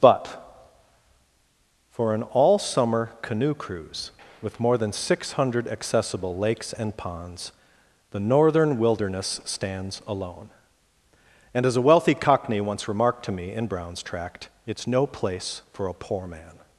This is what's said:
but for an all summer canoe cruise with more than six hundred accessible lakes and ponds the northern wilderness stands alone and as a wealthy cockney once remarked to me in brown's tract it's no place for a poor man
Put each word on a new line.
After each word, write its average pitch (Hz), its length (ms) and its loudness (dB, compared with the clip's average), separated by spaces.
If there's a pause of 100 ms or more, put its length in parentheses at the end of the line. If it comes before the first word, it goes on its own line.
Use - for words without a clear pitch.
but - 680 4 (1200)
for 110 240 0
an 110 80 -4
all 156 340 6
summer 113 640 0
canoe 123 320 -2
cruise 87 580 -10 (300)
with - 180 -8
more 120 180 2
than 107 140 0
six - 420 -4
hundred 120 340 0
accessible 95 680 -2
lakes 107 380 -2
and 110 240 -6
ponds 87 560 -12 (600)
the 101 80 -4
northern 147 580 4
wilderness 104 680 0
stands 95 640 -8
alone 95 420 -10 (1040)
and 123 120 2
as 120 100 2
a 123 60 4
wealthy 160 320 6
cockney 117 480 2
once 101 260 -4
remarked 113 380 0
to 113 60 -4
me 92 200 -6
in 110 160 -4
brown's 87 340 -8
tract - 460 -10 (180)
it's 110 220 -8
no 127 180 2
place - 640 -6
for 101 160 -6
a 90 80 -4
poor 92 320 -8
man 82 340 -16 (180)